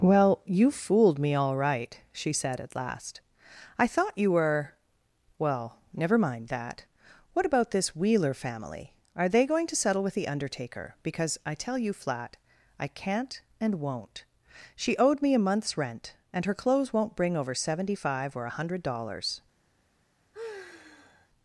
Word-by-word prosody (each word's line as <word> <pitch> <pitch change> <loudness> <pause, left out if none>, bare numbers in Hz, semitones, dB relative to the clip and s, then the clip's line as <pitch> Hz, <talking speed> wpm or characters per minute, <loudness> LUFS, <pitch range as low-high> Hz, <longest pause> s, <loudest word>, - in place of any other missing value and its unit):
"Well, 195 0 +7
you 215 +8 +5
fooled 200 - +5
me 145 0 +1
all 135 -1 +2
right," 135 -3 -1 0.2
she 155 - -4
said 135 -3 -1
at - - -12
last. - - -7 0.6
"I 240 - +6
thought 345 - 0
you 200 -1 +3
were 150 -4 +2 0.6
well, 130 -6 -2 0.2
never 165 +8 +3
mind 120 - 0
that. 120 -1 -7 0.5
What 365 +2 +2
about 260 -10 +3
this 195 -6 0
Wheeler 190 -5 +3
family? 110 - -10 0.2
Are 175 +2 +1
they 235 +6 +6
going 320 +3 +1
to 320 - -6
settle 195 -9 +3
with 195 -2 -3
the - - -2
undertaker? 140 -3 -7
Because 160 -2 -2
I 150 - -4
tell 245 - -4
you 215 -5 -1
flat, 125 -8 -6 0.4
I 140 - -3
can't 205 - -5 0.2
and 220 -2 +1
won't. 135 - -7 0.5
She - - 0
owed 270 +5 +5
me 280 -2 +4
a 220 -5 +4
month's 200 +1 0
rent, 125 -7 -6 0.2
and 180 -1 -2
her 205 +1 0
clothes 260 +4 +2
won't 220 -1 0
bring 175 -1 0
over 130 -3 -3
seventy 165 +10 -1
five 140 -7 -3
or 120 -1 -5
a 120 - -7
hundred 175 +4 -4
dollars." 120 -7 -4
175 Hz, 160 wpm, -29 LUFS, 135-215 Hz, 0.6 s, Well